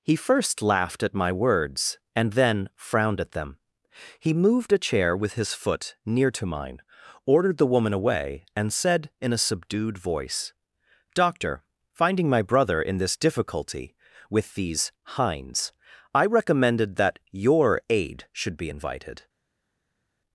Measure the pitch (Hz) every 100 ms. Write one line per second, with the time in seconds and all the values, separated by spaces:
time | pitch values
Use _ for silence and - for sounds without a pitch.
0 | - 160 - 269 - - 104 95 90 -
1 | 104 101 90 92 123 95 73 67 - -
2 | _ - 117 110 123 104 98 _ - 113
3 | 110 95 85 82 73 71 _ _ _ -
4 | - - 160 160 190 247 226 202 - 107
5 | 87 92 104 - 104 - 104 82 - -
6 | 107 120 135 - 95 76 67 64 _ -
7 | - - - 147 190 156 135 123 110 101
8 | 107 92 69 69 _ - 104 - 180 170
9 | 151 _ 127 117 - 95 - 104 110 98
10 | 90 78 65 - - _ _ _ _ _
11 | _ - 175 - 85 67 _ _ _ -
12 | 170 190 160 123 98 127 113 80 78 95
13 | 90 - 160 127 107 82 73 71 64 _
14 | _ - - 107 - - 90 78 - _
15 | - - 117 73 65 - - _ _ -
16 | _ 139 190 226 - 143 123 117 107 92
17 | 98 - _ 95 107 160 127 90 - 110
18 | 76 64 - - - 82 82 71 73 64
19 | - - _ _ _ _ _ _ _ _
20 | _ _ _